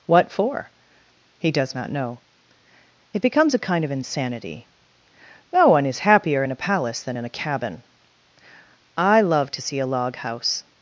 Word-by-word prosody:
What 175 +1 +5
for? 230 +8 -3 0.7
He 165 - 0
does 135 -4 -1
not 125 -2 -7
know. 125 -4 -5 0.9
It 210 - -3
becomes 300 +4 +4
a 250 - +3
kind 175 -3 -1
of 150 - -4
insanity. 130 -3 -6 0.9
No 355 -2 +7
one 145 - +6
is 130 -3 -3
happier 175 -9 +4
in 135 -1 -2
a - - -7
palace 175 -7 -2
than 125 -2 -7
in 120 - -7
a 120 - -8
cabin. - - -5 1.1
I 200 +6 +6
love 155 -9 +2
to 130 - -6
see 140 +2 -4
a 135 - -1
log 125 -1 -3
house. 115 -1 -3
140 Hz, 165 wpm, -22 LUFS, 130-195 Hz, 1.1 s, No